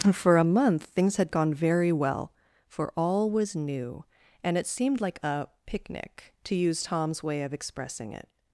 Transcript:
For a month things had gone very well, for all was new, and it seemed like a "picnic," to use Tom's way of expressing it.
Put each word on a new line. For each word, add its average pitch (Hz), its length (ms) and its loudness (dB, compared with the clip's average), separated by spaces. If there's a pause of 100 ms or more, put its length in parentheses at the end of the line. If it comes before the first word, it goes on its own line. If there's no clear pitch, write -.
(120)
For 175 240 6
a 165 60 6
month 185 420 4
things 190 320 0
had 180 120 0
gone 156 240 0
very 170 380 2
well, 139 420 -2 (340)
for - 300 -6
all 185 320 0
was 208 260 -2
new, 139 480 -4 (400)
and 175 140 0
it - 80 -2
seemed 262 340 0
like 196 240 -4
a 143 260 -2 (180)
"picnic," - 680 -10 (120)
to 196 100 -2
use 170 260 0
Tom's 160 400 -4
way 147 220 -4
of 139 100 -6
expressing - 580 -10
it. - 200 -14 (240)